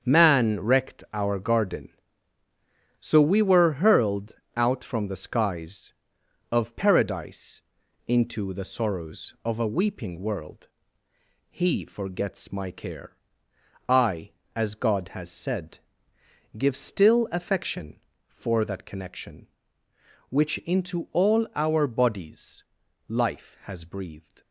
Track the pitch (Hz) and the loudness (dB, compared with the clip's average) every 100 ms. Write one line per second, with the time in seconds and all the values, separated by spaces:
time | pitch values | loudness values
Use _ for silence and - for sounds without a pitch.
0 | - 156 165 139 113 104 101 127 - - | 4 6 8 6 4 0 2 2 2 -18
1 | - 104 101 101 107 117 98 85 67 _ | -8 -2 0 0 0 0 0 -4 -10 _
2 | _ _ _ _ _ _ _ _ _ _ | _ _ _ _ _ _ _ _ _ _
3 | - 156 151 214 196 180 170 139 202 175 | 2 4 6 2 4 4 4 4 4 4
4 | 110 101 101 - _ 123 120 127 - 117 | 4 -2 -6 -20 _ 0 0 0 -4 -4
5 | 101 95 - 117 104 87 82 95 - _ | -4 -6 -2 0 0 -2 -8 -12 -14 _
6 | _ _ _ _ _ 120 110 - 202 165 | _ _ _ _ _ -2 -2 0 4 4
7 | 101 90 80 - - - _ _ _ _ | 2 -4 -8 -12 -12 -14 _ _ _ _
8 | - 120 120 107 98 92 95 - 110 95 | 0 2 2 -2 -4 -4 -6 -2 -2 -2
9 | 80 76 - _ 117 113 113 123 208 - | -6 -10 -14 _ -6 -2 -2 0 0 -2
10 | 107 85 101 98 80 95 - _ _ _ | -8 -6 -4 -4 -8 -16 -20 _ _ _
11 | _ _ _ _ _ - 180 120 82 - | _ _ _ _ _ -2 0 0 -4 -8
12 | 98 92 101 - - 98 95 - 95 78 | -8 -4 -4 -6 -8 -6 -6 -6 -10 -10
13 | - _ _ _ _ _ _ _ - 127 | -14 _ _ _ _ _ _ _ 2 4
14 | 113 87 92 _ _ 113 110 - 117 101 | 4 -2 -10 _ _ -4 -4 0 0 0
15 | 90 - 92 - - 110 78 - _ _ | -2 -10 -8 -6 -4 -4 -6 -20 _ _
16 | _ _ _ _ _ 110 135 - - - | _ _ _ _ _ 0 0 0 -4 4
17 | 202 233 233 175 - 185 - 190 76 - | 6 6 2 -4 -2 -4 -2 -8 -10 -16
18 | _ _ _ - 117 117 107 95 - 98 | _ _ _ -8 0 0 0 -4 -6 -8
19 | 90 - - 78 - _ _ _ _ _ | -8 -10 -14 -16 -20 _ _ _ _ _
20 | _ _ _ 135 151 - - 185 185 175 | _ _ _ 0 0 -2 -2 -2 0 -6
21 | - 170 202 220 226 - 156 156 143 117 | -2 0 2 2 0 -2 0 2 0 2
22 | 123 98 80 - - - _ _ _ _ | 2 0 -12 -14 -16 -16 _ _ _ _
23 | - 117 117 76 - - - 90 82 98 | -6 0 0 -2 -16 -18 -12 -12 -8 -8
24 | 92 78 _ - _ | -8 -12 _ -20 _